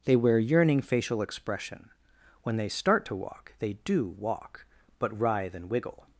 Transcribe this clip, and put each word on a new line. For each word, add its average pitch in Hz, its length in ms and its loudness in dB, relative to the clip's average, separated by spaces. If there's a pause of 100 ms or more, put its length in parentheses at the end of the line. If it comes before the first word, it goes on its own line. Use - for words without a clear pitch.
They 131 100 6
wear 117 240 6
yearning 147 420 4
facial 120 400 -2
expression; - 680 -8 (540)
when 113 140 -2
they 107 120 -2
start - 360 0
to 104 100 -8
walk, - 440 -12
they 107 140 -4
do 107 440 -2
walk, - 480 -8 (320)
but 110 200 -4
writhe 101 360 0
and 90 160 -12
wiggle. - 360 -4 (140)